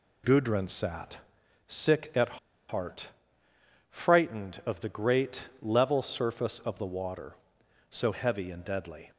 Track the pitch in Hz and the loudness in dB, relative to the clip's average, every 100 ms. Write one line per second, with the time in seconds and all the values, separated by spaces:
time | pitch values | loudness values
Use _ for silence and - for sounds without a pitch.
0 | _ _ - 139 127 104 95 - 95 82 | _ _ 4 4 4 0 0 -2 -2 -4
1 | - - - _ _ _ _ - - 151 | -12 -16 -20 _ _ _ _ -2 2 2
2 | - 123 123 - _ _ - 101 87 - | 2 0 0 -2 _ _ -6 -4 -4 -10
3 | - _ _ _ _ _ _ _ _ - | -18 _ _ _ _ _ _ _ _ -2
4 | - 175 160 110 98 87 - 104 110 - | 6 6 6 -4 -8 -6 -6 -4 -6 -2
5 | 110 127 135 - - - 110 113 131 143 | 2 4 2 -6 -12 -10 2 4 4 2
6 | - - 120 - 117 - 120 - 95 92 | -2 -2 -2 -2 -4 -4 -6 -4 -6 -4
7 | 92 90 69 - _ _ _ _ _ - | -6 -8 -12 -16 _ _ _ _ _ -2
8 | 117 - 123 104 90 87 87 98 85 78 | -2 0 -2 -2 -6 -8 -6 -6 -6 -16
9 | - | -18